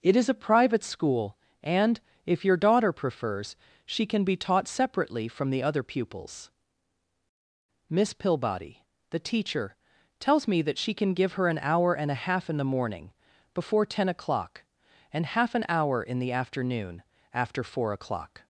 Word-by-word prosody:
"It 190 +5 +7
is 250 0 +5
a - - +5
private 225 -1 +5
school, 125 - -1 0.2
and, 205 +8 +3 0.3
if 175 +1 0
your 190 -1 +5
daughter 215 +2 +6
prefers, 110 -8 -5 0.3
she 225 - -1
can 215 -3 +1
be 190 0 +2
taught 185 +1 +1
separately 175 - -1
from 135 +3 -3
the 130 0 0
other 145 0 0
pupils. - - -8 1.4
Miss 200 +5 +2
Pillbody, 160 - -2 0.3
the 165 - -2
teacher, 210 +6 -3 0.4
tells 285 -1 +3
me 180 -6 +3
that 150 -2 -2
she 220 - 0
can 205 -3 +1
give 185 0 +2
her 185 -2 +2
an 165 -3 +1
hour 170 +4 +3
and 150 -1 -2
a 140 -4 -3
half 185 -1 -1
in 160 - -1
the 140 - 0
morning, 125 -6 -3 0.4
before 215 +4 +1
ten 200 -2 0
o'clock, 175 - -4 0.5
and 160 +3 -2
half 235 +7 +1
an 230 -2 +1
hour 150 -8 +2
in 125 +2 -4
the 125 0 -2
afternoon, 125 -8 -4 0.3
after 125 +2 -2
four 115 -3 -3
o'clock." 100 - -8
170 Hz, 165 wpm, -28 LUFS, 130-205 Hz, 1.4 s, It